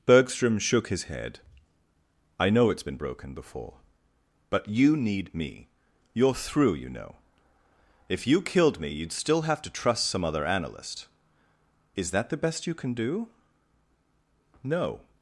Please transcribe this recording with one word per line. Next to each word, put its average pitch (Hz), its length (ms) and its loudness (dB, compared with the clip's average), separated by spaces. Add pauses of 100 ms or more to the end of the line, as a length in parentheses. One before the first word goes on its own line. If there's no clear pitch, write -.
Bergstrom 123 540 6
shook - 280 0
his 92 160 -4
head. 60 360 -10 (1000)
"I 95 100 2
know 117 200 6
it's - 140 -2
been 71 160 -8
broken 67 380 -8
before. - 460 -14 (680)
But - 200 -2
you 131 260 6
need 101 400 -2
me. 58 340 -8 (440)
You're 127 220 4
through, 131 400 2
you 64 140 -10
know. 58 280 -14 (920)
If 92 200 -2
you 160 140 4
killed 165 380 2
me 73 140 -6
you'd 80 200 -6
still 156 300 0
have 156 220 -2
to - 60 -12
trust - 360 0
some 92 180 -2
other 78 220 -2
analyst." 78 600 -6 (880)
"Is 90 160 -4
that 104 180 0
the 160 80 -4
best 160 300 -4
you 165 60 -4
can 127 200 -6
do?" 143 360 -4 (1300)
"No." 131 380 -4 (200)